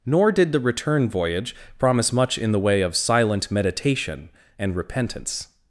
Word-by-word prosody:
Nor 180 - +4
did 185 -6 +3
the 150 - +2
return 125 +1 0
voyage 90 +3 -3 0.2
promise 125 -3 +3
much 130 +1 +1
in 110 -1 -2
the 105 - +2
way 100 0 +2
of 90 -3 -2
silent 110 -5 +2
meditation 105 +7 -2 0.3
and 95 -2 -4
repentance. 115 +7 -5
120 Hz, 160 wpm, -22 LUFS, 100-130 Hz, 0.3 s, Nor